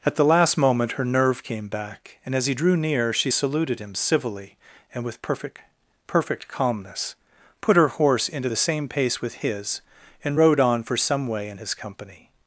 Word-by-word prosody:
At - - 0
the 150 - +4
last 165 +2 +5
moment 125 -5 +3
her 130 - -3
nerve 130 0 +2
came 110 -4 -7
back, 105 0 -9
and 130 - -6
as 130 0 +1
he 135 - 0
drew 175 +7 +3
near 145 -8 0
she 130 - +2
saluted 140 -1 0
him 100 -2 -12
civilly 110 - -1 0.4
and 120 - -5
with 120 -2 -8
perfect - - -6 0.5
perfect - - -1
calmness, 110 -8 -3 0.4
put 210 - +4
her 165 -4 +7
horse 140 -2 +2
into 135 -6 -4
the 115 -3 -2
same 150 -5 +1
pace 130 -4 -1
with 120 - -6
his, 100 -2 -4 0.4
and 145 +1 -3
rode 160 -1 +6
on 120 -3 +3
for 120 +1 -3
some 140 +2 +1
way 105 -3 -4
in 100 -2 -12
his - - -4
company. - - -15
130 Hz, 190 wpm, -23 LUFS, 115-145 Hz, 0.5 s, her